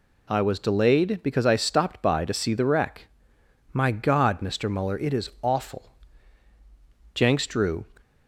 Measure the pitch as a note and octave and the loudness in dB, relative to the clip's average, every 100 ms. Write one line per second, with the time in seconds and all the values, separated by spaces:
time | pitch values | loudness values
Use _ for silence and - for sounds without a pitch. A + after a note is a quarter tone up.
0 | _ _ - G#2 G2+ F#2+ - G2+ A2+ C#3+ | _ _ -2 0 0 0 0 2 4 4
1 | F#3 G3+ C#3 C3 A#2+ A2+ - D3+ F3+ - | 2 -2 -2 0 2 2 2 0 0 -2
2 | G2+ D#2+ F2 G2 - A2+ B2+ D3+ A#2 - | 0 0 -2 -4 -2 0 0 0 -2 -10
3 | - _ _ _ _ _ _ C3 C3 G#2+ | -20 _ _ _ _ _ _ -2 -2 0
4 | C#3+ C#3+ B2 F#2+ F#2+ - G#2+ G2 F#2+ G2 | 0 2 2 0 -6 -4 -4 -2 -2 -4
5 | D3 C3 - - A#2+ C3 - - - _ | -2 -4 -6 -6 -2 -2 -4 -18 -18 _
6 | - - - _ _ _ - - - _ | -20 -20 -20 _ _ _ -20 -20 -20 _
7 | - - A#2+ C#3+ - A#2+ F#2+ E2 G2 - | -16 0 2 2 -2 -2 -2 -2 -10 -20
8 | _ _ | _ _